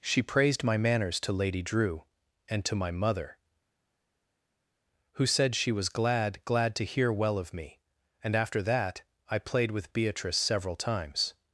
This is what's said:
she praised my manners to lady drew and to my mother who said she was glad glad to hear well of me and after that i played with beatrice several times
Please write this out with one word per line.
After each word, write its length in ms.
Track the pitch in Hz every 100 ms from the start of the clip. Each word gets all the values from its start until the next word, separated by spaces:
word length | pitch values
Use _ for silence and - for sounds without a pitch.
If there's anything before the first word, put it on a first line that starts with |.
she 220 | - -
praised 400 | 117 139 143 135
my 140 | 123 110
manners 420 | 113 120 95 -
to 120 | -
lady 280 | 95 98 92
drew 420 | 87 110 107 80 _ _ _ _ -
and 160 | 110
to 100 | -
my 140 | 104 90
mother 480 | 87 107 95 73 - _ _ _ _ _ _ _ _ _ _ _ _ _ _ _ _ _
who 120 | -
said 300 | 135 - 135
she 180 | 117 -
was 160 | 104 92
glad 500 | - 117 120 107 98
glad 300 | - 117 117 -
to 80 |
hear 260 | 104 - 123
well 280 | 104 107 101
of 140 | 87
me 260 | 87 78 - _ _ _ _
and 120 | 110
after 260 | 110 113 110
that 380 | 95 123 95 - _ _ _
i 100 | 107
played 320 | - 127 113
with 220 | 107 -
beatrice 420 | 117 110 - 90 -
several 400 | - 104 92 85
times 580 | - 107 76 - - - _